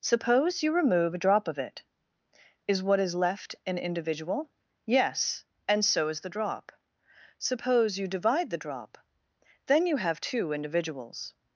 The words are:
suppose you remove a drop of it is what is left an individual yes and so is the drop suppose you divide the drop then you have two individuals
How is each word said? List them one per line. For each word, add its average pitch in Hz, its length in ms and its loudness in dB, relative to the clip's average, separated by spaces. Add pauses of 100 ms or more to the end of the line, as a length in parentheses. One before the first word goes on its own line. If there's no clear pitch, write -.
suppose 247 600 2
you 311 80 2
remove 185 420 2
a 175 60 -8
drop 196 280 2
of 147 120 -4
it 123 240 -8 (840)
is 190 140 2
what 196 180 4
is 185 140 0
left 180 400 0 (140)
an 185 100 -2
individual 170 720 -4 (340)
yes - 640 0 (220)
and 208 180 2
so 156 220 2
is 156 140 -4
the 180 140 -8
drop 196 360 -4 (680)
suppose 233 640 2
you 196 80 -2
divide 220 420 0
the 170 140 -4
drop 131 340 -8 (680)
then 311 180 4
you 330 120 2
have 180 220 0
two 180 340 -2
individuals 147 840 -4 (200)